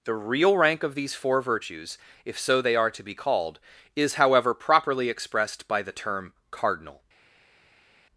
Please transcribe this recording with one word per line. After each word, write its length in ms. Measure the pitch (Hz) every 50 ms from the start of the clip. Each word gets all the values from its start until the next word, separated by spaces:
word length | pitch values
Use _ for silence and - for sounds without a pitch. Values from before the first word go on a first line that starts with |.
| _
The 100 | - 113
real 420 | 110 104 110 127 139 170 196 202
rank 240 | 185 160 156 160 156
of 140 | - 147 131
these 180 | 143 139 135 -
four 280 | - - 135 131 135 123
virtues, 560 | 127 113 104 - - 85 80 80 - - - - - - _ _
if 140 | - 107 -
so 200 | - - 131 131
they 160 | 123 123 117
are 140 | 113 113 113
to 140 | - - 101
be 100 | 101 95
called, 460 | - - 143 123 98 85 80 78 - _ - - - - _ _
is 200 | 147 147 139 -
however 400 | - 143 135 131 127 117 123 113
properly 540 | - - - 156 156 - 147 135 131 123 120
expressed 580 | 117 - - - - 110 107 104 - - -
by 160 | - 110 104 98
the 100 | 95 -
term 400 | - - 107 101 95 92 87 _ _ _ _
"cardinal." 540 | - - - 107 95 80 80 76 71 - _ _ _ _ _ _ _ _ _ _ _ _ _ _ _ _ _ _ _ _ _ _ _